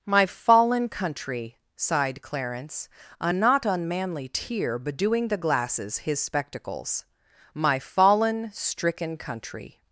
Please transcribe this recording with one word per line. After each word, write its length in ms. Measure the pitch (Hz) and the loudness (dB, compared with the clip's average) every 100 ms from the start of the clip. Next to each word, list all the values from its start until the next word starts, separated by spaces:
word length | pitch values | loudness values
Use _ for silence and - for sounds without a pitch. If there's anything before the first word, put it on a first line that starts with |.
"My 200 | - 202 | 4 4
fallen 640 | 190 - - 226 233 240 240 | 4 0 6 8 8 2 -2
country!" 680 | - 180 147 - 123 117 _ _ | -2 -4 -4 -6 -6 -6 _ _
sighed 460 | - - 156 135 131 | -8 -2 0 0 -4
Clarence, 680 | - 143 123 123 147 - - - - - | -8 -6 -4 -6 -8 -12 -14 -18 -20 -4
a 120 | 170 | -2
not 360 | 180 220 269 226 | 2 4 2 2
unmanly 640 | 180 170 180 190 160 131 | -2 -2 -4 -4 -6 -6
tear 500 | - - 233 135 120 | -8 -6 -2 -2 -2
bedewing 500 | 127 139 202 233 233 | -4 -2 0 0 0
the 100 | 202 | -2
glasses 600 | 165 135 120 - 104 - | 2 0 0 -6 -6 -6
his 220 | - 147 | -4 -4
spectacles. 880 | - 143 139 - - 78 - - _ _ _ _ - | -2 -4 -4 -10 -8 -8 -6 -8 _ _ _ _ -16
"My 260 | 147 156 135 | -2 0 0
fallen, 720 | - - 190 208 226 220 220 | -2 6 6 6 2 0 -6
stricken 680 | - - - 170 165 160 160 | -6 -6 -2 -2 -2 -8 -6
country!" 640 | - 113 - - - _ _ | -8 -8 -10 -12 -14 _ _